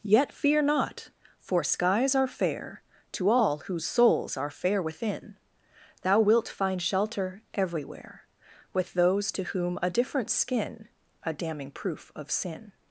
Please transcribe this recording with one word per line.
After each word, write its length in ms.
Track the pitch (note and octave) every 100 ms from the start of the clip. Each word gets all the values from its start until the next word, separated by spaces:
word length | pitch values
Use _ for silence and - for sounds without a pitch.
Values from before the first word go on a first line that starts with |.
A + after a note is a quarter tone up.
Yet 280 | G3+ G#3+ C#4+
fear 320 | - C#4+ D4+
not! 480 | C#4+ D4+ D3+ - - _ - _
for 240 | - F3
skies 520 | C#3+ - F3+ G#3 C4+
are 100 | C#4
fair 560 | C4 - F3 - - - _ _ _
To 180 | - F#3
all 300 | B3 F#3+ D3
whose 200 | - E3+
souls 500 | - - A#3+ D3+ -
are 140 | - C#3+
fair 340 | - F#3 G3+
within; 540 | D#3+ D#3 A3+ E3+ - - _ _ _ - - _
Thou 160 | F#3 G#3
wilt 280 | G#3 A3+ -
find 340 | - F#3+ F#3
shelter 600 | - F#3+ G#3+ G#3 F#3 F#3+ _
everywhere 680 | - F#3 E3 C#3+ - - - _ _ - - _
With 220 | F#3 F3+
those 360 | F3+ F3+ G3 G3
to 120 | -
whom 340 | F3+ F3+ F3 F3+
a 80 | F3+
different 400 | F3 B3+ C#4 E3+
skin 580 | - - B3+ C#3+ E2 - _ _ _
A 100 | E3
damning 380 | D3+ D#3+ D3+ C#3
proof 400 | - F#3+ D3 - -
of 160 | -
sin. 400 | - F3+ D#3 C#3+ _ _